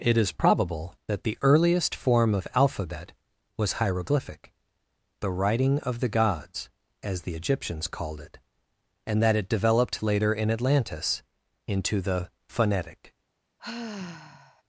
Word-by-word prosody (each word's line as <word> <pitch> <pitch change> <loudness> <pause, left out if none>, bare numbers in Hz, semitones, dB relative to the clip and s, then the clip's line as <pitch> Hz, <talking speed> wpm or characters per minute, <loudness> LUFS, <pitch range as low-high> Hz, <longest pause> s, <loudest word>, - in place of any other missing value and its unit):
It 120 -1 +3
is 105 -5 +3
probable 85 +1 +1
that 105 -2 -2
the 110 - -3
earliest 170 +5 +5
form 120 -4 +3
of 95 -2 -2
alphabet 125 - +1 0.4
was 105 -4 +1
hieroglyphic, 100 +10 -2 0.7
"the 100 - -2
writing 110 +9 +2
of 125 -1 -4
the 125 - 0
Gods," 110 -8 -1 0.3
as 95 -4 -4
the 85 -1 -6
Egyptians 85 - -2
called 75 -3 -7
it, 75 - -17 0.7
and 110 0 0
that 110 -1 +5
it 105 -3 -1
developed 115 +3 +2
later 105 0 +2
in 110 0 -1
Atlantis 125 +3 +1 0.5
into 100 +1 0
the 90 -1 -3 0.2
phonetic. 105 -6 -2
105 Hz, 125 wpm, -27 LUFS, 95-120 Hz, 0.7 s, earliest